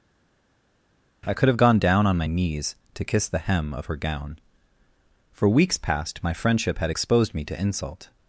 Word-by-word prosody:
I - - -1
could 135 - +2
have 130 - +4
gone 120 -1 +6
down 100 +2 +4
on 95 -3 +2
my 80 -2 -2
knees 80 -3 -2 0.2
to - - -6
kiss - - 0
the - - -5
hem 80 -6 -1
of - - -9
her - - -5
gown. 75 0 -7 0.9
For 105 - +2
weeks 160 - +4
past 75 +3 -4
my 85 -1 -2
friendship 115 +4 0
had 80 -2 -2
exposed 115 +8 +1
me 75 - -5
to 85 - -8
insult. 100 -1 -5
90 Hz, 180 wpm, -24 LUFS, 80-110 Hz, 0.9 s, gone